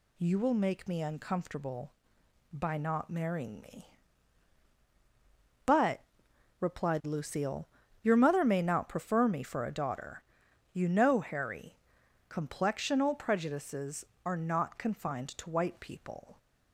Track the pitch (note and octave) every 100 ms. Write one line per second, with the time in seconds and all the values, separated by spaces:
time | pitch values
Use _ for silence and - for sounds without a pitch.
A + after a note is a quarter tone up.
0 | _ _ E3+ G3 B3 A#3 F#3+ F#3 - E3+
1 | D3+ D3+ - F#3 - D3 C#3 B2 C#3 _
2 | _ _ _ _ _ D3 E3 D#3 D#3 D#3
3 | - E3+ E3 E3+ A2+ G2+ - - - _
4 | _ _ _ _ _ _ _ _ _ _
5 | _ _ _ _ _ _ - D#4 E3+ -
6 | _ _ _ _ _ _ F3 - F3 D#3
7 | D3+ D3+ D3 D3+ C#3+ C#3+ E3 _ _ _
8 | A3 A#3 C4+ F#4 C#4 F#3+ F3 E3+ - E3
9 | - A3 A#3+ E3 - C#3 A#2+ C#3+ C3+ G#2
10 | - - _ _ _ _ _ F3+ F3 F#3
11 | B3+ B3+ - C#3+ B2+ E2+ - _ _ _
12 | _ _ _ - D3+ - F#3+ G#3+ - C#4
13 | C#4 D4 - G3+ D#3+ C#3+ - C#3 C#3 D3+
14 | - _ - F3 E3 E3 - - A3+ G3+
15 | D#3+ C3 C3+ - - D#3+ F3+ - - -
16 | - - - - _ _ _